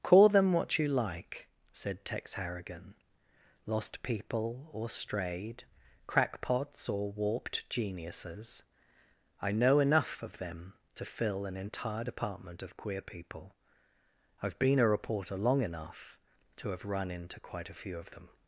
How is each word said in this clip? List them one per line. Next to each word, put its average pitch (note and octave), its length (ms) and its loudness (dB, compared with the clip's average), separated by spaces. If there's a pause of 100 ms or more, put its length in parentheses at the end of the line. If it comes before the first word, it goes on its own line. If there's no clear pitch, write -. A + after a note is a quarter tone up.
"Call G3+ 260 12
them G3 220 6
what - 280 2
you D3+ 80 2
like," A2 600 -2 (240)
said - 320 -4
Tex - 300 -6
Harrigan. F2 640 -6 (720)
"Lost G#2+ 340 -2
people A#2 720 -4
or A2 160 -2
strayed, F#2+ 760 -4 (440)
crackpots - 800 0
or G#2 220 -2
warped G#2 580 -2
geniuses F#2 960 -6 (760)
I G2+ 100 0
know B2 280 6
enough C#3+ 440 2
of G#2+ 160 -10
them F2 340 -8 (220)
to - 100 -6
fill G2+ 400 -2
an F#2 100 -6
entire G#2+ 480 -4
department G2 600 -6
of F#2 140 -12
queer G2 260 -4
people. E2+ 540 -12 (880)
I've G2+ 160 -4
been C3+ 220 4
a A#2 80 6
reporter G#2 480 0
long B2 260 4
enough E2 560 -6 (400)
to - 120 -6
have F#2 140 -6
run G2 280 -2
into F2 280 -8
quite F2 300 -8
a - 100 -14
few F2+ 180 -6
of E2 140 -10
them." - 200 -18 (160)